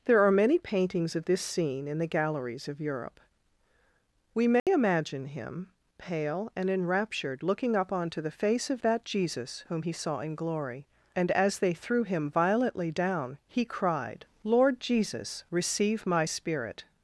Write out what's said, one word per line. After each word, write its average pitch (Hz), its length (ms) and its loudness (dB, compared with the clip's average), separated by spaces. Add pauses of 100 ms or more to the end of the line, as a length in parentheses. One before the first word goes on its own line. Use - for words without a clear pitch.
There 220 180 6
are 202 80 8
many 214 260 6
paintings 185 580 0
of 160 100 -2
this 180 180 0
scene 143 440 -2
in 151 120 -4
the 165 80 0
galleries 151 600 -2
of 143 140 -10
Europe. 143 380 -6 (1120)
We 233 140 2
may 240 240 4
imagine 170 560 2
him, 143 420 -10 (300)
pale 165 560 -4
and 190 160 -2
enraptured, 180 720 -2
looking 202 320 0
up 190 160 0
onto 170 300 -4
the 151 100 -4
face 220 400 0
of 254 100 -4
that 226 240 0
Jesus 160 600 -4
whom 165 160 -4
he 170 100 -4
saw 151 280 -4
in 156 160 -6
glory, 151 500 -6 (280)
and 180 180 2
as 196 260 2
they 180 160 2
threw 240 300 0
him 165 260 -2
violently 185 600 2
down 160 560 -2
he 240 200 0
cried, 151 580 -2 (180)
"Lord 254 380 4
Jesus, - 680 -2
receive 208 560 0
my 170 220 2
spirit." 143 580 -6 (200)